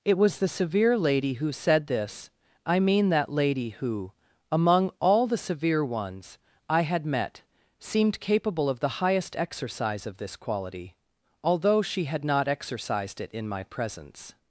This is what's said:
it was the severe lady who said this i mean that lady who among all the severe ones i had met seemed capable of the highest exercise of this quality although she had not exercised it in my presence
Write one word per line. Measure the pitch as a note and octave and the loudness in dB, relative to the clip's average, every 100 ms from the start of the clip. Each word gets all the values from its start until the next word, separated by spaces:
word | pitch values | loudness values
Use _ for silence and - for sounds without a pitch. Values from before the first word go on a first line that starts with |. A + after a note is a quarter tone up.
it | - F#3 | 2 4
was | G#3 - | 2 2
the | F#3 | -4
severe | - F3 F#3+ A3+ A#3+ | -2 0 2 4 4
lady | D#3+ C#3 C3+ | 2 2 0
who | A#2+ D3+ | -2 -4
said | C3+ - D#3 | -2 2 2
this | D3 A#2+ G#2 - - _ _ _ | 2 -2 -2 -8 -18 _ _ _
i | - F3+ | 0 2
mean | F#3+ G3+ G3+ | 4 4 4
that | D#3+ B2 | 2 2
lady | D3 C#3+ C3+ A#2 | 2 2 0 -4
who | - B2+ G#2+ F#2+ _ _ _ _ | -4 -4 -4 -6 _ _ _ _
among | D#3+ E3+ F3+ F#3+ _ | 2 6 6 4 _
all | F3 G#3 B3 | 4 4 2
the | A#3 | -2
severe | - D#3 E3 D#3 | -4 -2 0 0
ones | C#3+ A#2 G2 F#2+ - - _ _ - | 0 -2 -4 -8 -16 -20 _ _ -2
i | D#3+ | 0
had | D#3 E3+ | 2 -2
met | D3+ C3 G2+ - _ _ _ _ | 0 -2 -2 -6 _ _ _ _
seemed | - G#3+ G#3+ - | -4 2 2 0
capable | - G#3+ A3 D#3+ C#3 | 0 0 0 0 -2
of | B2 | 0
the | C#3 - | -2 0
highest | F#3 F#3+ - | 0 0 -2
exercise | - F3+ - A#2+ - A2 G#2 G#2+ | -6 -6 -6 -10 -4 -4 -2 -8
of | F#2+ | -8
this | G2+ | -10
quality | - - G#2 F#2 F2+ F2+ _ _ _ _ _ | -8 -6 -4 -4 -10 -14 _ _ _ _ _
although | D#3+ F3 F#3+ G#3+ | 0 2 4 2
she | G3+ - | 0 -4
had | D3 D3+ | -2 -2
not | D3 C#3 C3+ | 0 2 2
exercised | C#3+ - A2+ - G#2+ G2 - | -2 -4 -8 -4 -4 -4 -8
it | G#2 | -8
in | A2 A2 | -6 -4
my | G2 | -6
presence | F#2+ - A2+ - D2 - - _ _ | -6 -6 -6 -6 -16 -18 -20 _ _